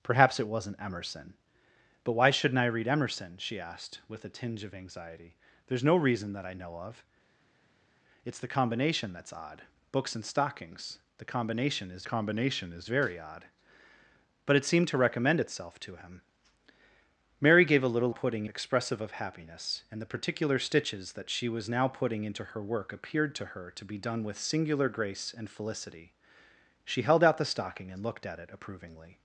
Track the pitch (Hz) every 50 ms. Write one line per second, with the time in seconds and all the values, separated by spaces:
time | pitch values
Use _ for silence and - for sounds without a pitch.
0 | _ - 117 131 135 131 - - 117 107 110 113 95 101 101 - 98 101 90 87
1 | 85 - - 80 73 85 - _ _ _ _ _ _ _ _ _ _ _ _ _
2 | _ 127 113 117 127 139 131 - - 143 127 131 123 120 113 113 110 117 139 156
3 | 135 117 - - 101 87 87 95 - - 113 98 85 85 87 - - - - -
4 | _ - 110 110 - 101 - - 127 120 113 104 104 101 98 95 92 92 - 92
5 | 85 85 82 82 85 87 _ _ _ _ _ _ _ _ 131 123 120 151 175 180
6 | 151 131 120 98 104 104 98 101 92 92 92 92 90 87 85 85 87 107 123 -
7 | _ _ _ _ _ _ _ _ _ _ _ _ _ _ _ _ _ _ _ _
8 | _ _ _ _ _ 123 - - - 117 - 143 131 113 117 117 135 160 160 -
9 | - 101 90 85 - - 82 82 80 76 76 73 - _ _ _ _ _ - 135
10 | 127 - - 117 107 - - 143 139 139 - - 95 82 90 - - - - -
11 | _ _ _ - 113 - - 123 117 110 113 117 127 143 143 - 101 92 92 90
12 | - - 123 117 107 104 107 110 123 135 135 - 95 87 85 85 - 110 117 139
13 | 139 104 90 85 80 78 78 80 - - _ _ _ _ - - - - - _
14 | _ _ _ _ _ _ _ _ _ - 143 143 139 - 175 170 175 156 - 131
15 | 123 117 - 123 117 139 165 156 123 - - - 90 87 - - - - 92 -
16 | - 85 90 92 _ _ _ _ _ _ _ _ _ - _ _ - _ _ _
17 | _ _ _ _ _ _ _ _ 143 147 165 175 180 147 151 139 131 127 117 117
18 | 120 123 113 - - 127 113 107 104 104 - - - - - 123 - - 131 101
19 | 110 104 - - 110 95 - 87 82 78 82 - - - - - - _ 107 110
20 | 110 - - 120 - - 160 - 165 143 135 120 - - - 147 147 - - 98
21 | 92 - - 104 95 - - - 123 117 113 117 104 113 120 123 131 135 - -
22 | 131 120 117 107 107 107 98 - 104 - - 110 104 101 117 107 98 - 104 -
23 | - - - 156 151 147 131 - 101 - - 98 90 90 - - 107 98 107 101
24 | 98 120 113 113 110 104 101 - - - - 156 160 151 151 139 139 123 104 113
25 | 107 98 98 - - - - 117 110 104 - - 104 110 104 - - - - 80
26 | 82 87 _ _ _ _ - - - - - _ _ _ _ _ _ - - 127
27 | 107 120 160 165 170 160 156 - 147 - - - 98 90 - - 95 95 92 95
28 | 104 117 110 - - 98 85 82 85 - - 95 - - 98 87 95 85 82 80
29 | 80 85 90 _